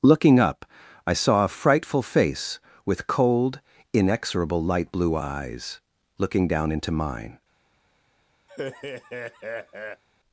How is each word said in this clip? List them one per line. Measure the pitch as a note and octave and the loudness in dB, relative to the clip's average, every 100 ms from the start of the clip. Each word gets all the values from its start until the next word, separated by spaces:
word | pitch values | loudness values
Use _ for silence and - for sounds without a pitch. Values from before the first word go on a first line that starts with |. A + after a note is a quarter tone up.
Looking | C3 D3+ D#3 B2+ | 6 6 8 6
up | F#2+ - - - - - | 4 -2 -16 -20 -20 -10
I | - | -4
saw | F2 - G#2 | 0 2 2
a | G2 | 2
frightful | - D3+ D3 - C#3 | 0 2 2 0 -4
face | - D#3 E2+ C#2 - - _ _ | 0 0 0 -2 -10 -14 _ _
with | - F#2+ - | -4 -4 -4
cold | - B2 A#2+ B2+ C3+ _ _ _ | 0 2 2 0 -4 _ _ _
inexorable | A2+ F#2+ A2+ - F#2 E2 E2+ | 2 2 0 -2 -4 -2 -2
light | E2 F2+ F2 | 0 -2 -2
blue | F2+ F2 D#2 | -2 0 0
eyes | D2 C#2+ C2 A#1+ - - _ _ _ - | -4 -8 -10 -12 -14 -16 _ _ _ -6
looking | G2 G2 F2+ | -2 0 0
down | D#2+ D#2 | 0 0
into | D#2 - | -2 -4
mine. | D#2 D#2 A#1 A1+ - _ _ _ _ _ _ _ _ _ _ _ - C3+ - C#3 B2 - B2 A#2 _ G#2+ A2+ - - G#2+ G2 _ _ _ | -4 -4 -8 -14 -18 _ _ _ _ _ _ _ _ _ _ _ -12 -12 -10 -14 -14 -14 -14 -14 _ -12 -12 -14 -16 -16 -16 _ _ _